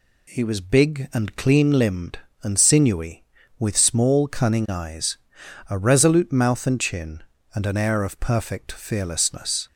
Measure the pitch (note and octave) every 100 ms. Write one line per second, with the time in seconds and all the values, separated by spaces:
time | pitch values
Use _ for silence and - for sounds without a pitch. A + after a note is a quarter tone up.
0 | _ _ _ - A2+ G2+ F#2 C3 D3 D3
1 | C3 A#2 G#2 - C3 C#3+ D3 C#3 A2+ F2+
2 | E2+ - - _ A2 G2+ - D3+ C#3 F2
3 | E2 - _ _ _ _ G#2+ - - A#2
4 | B2 C#3 D3 - A#2 A2+ G#2+ F2+ E2 D#2+
5 | - - _ - - - - G2 G#2+ C#3
6 | D#3+ E3 F3 C3 B2 B2 - B2+ - F#2
7 | D#2+ D#2 - _ _ G#2+ G2+ G2+ G#2+ A2
8 | G2 - - A#2+ - F#2+ - - - G#2+
9 | F2+ E2 - - - - -